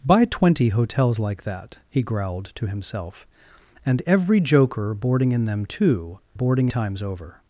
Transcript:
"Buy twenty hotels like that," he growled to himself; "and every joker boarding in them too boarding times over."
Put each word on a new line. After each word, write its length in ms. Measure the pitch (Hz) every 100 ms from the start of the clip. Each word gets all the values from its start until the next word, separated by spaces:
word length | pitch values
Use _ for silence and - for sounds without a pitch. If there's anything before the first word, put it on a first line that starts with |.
"Buy 220 | 135 202
twenty 440 | 233 - 180 160 120
hotels 500 | 104 117 - 123 110
like 240 | 104 101
that," 340 | - 92 90 - _
he 140 | 135
growled 500 | 120 110 95 90 95
to 100 | -
himself; 640 | 104 101 92 104 87 - - _ _ - _ _
"and 160 | 135 127 -
every 320 | 190 180 214
joker 560 | 143 143 131 - 104
boarding 380 | 104 127 127 131
in 120 | 120
them 200 | 110 104
too 560 | 101 - 196 101 82 95 _
boarding 380 | 104 127 127 127
times 360 | 120 107 98
over." 360 | 101 90 80 -